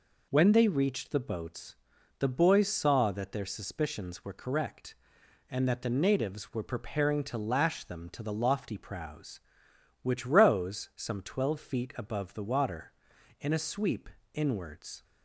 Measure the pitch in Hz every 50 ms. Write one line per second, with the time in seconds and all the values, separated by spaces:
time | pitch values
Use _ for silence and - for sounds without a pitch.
0 | _ _ _ _ _ _ - 143 170 208 208 226 233 214 165 139 139 139 131 -
1 | - - - 143 127 - 98 85 82 82 _ - - - - _ _ _ _ _
2 | _ _ _ _ - 131 127 135 170 180 196 202 202 202 - - - 147 143 131
3 | 120 104 92 101 98 - - 107 98 - - - 101 - - - 151 147 - -
4 | 95 90 87 - _ 101 98 - - 127 135 151 143 101 - - - - - _
5 | _ _ _ _ _ _ _ _ _ _ 131 131 131 127 123 123 - 123 120 135
6 | 165 202 214 165 117 98 95 104 - - - 113 104 - 123 120 - - - 151
7 | 147 147 147 147 139 - - 110 107 110 120 135 156 160 - - - - 90 82
8 | 85 85 - - 107 107 104 107 117 127 139 131 - - 110 95 - - 101 90
9 | 82 76 76 - - - - - _ _ _ _ _ _ _ _ _ _ _ _
10 | _ 127 123 123 - 120 139 190 220 170 110 95 90 92 101 - - _ _ -
11 | - - 107 101 - - - 131 131 143 156 143 - - - 123 123 127 - -
12 | 104 - 113 101 95 90 - 110 101 104 123 139 143 104 87 - - - _ _
13 | _ _ _ _ _ _ - _ - 147 156 156 - - - 202 214 196 120 -
14 | - - - - _ _ - 151 151 143 120 95 87 78 76 - - - - -
15 | _ _ _ _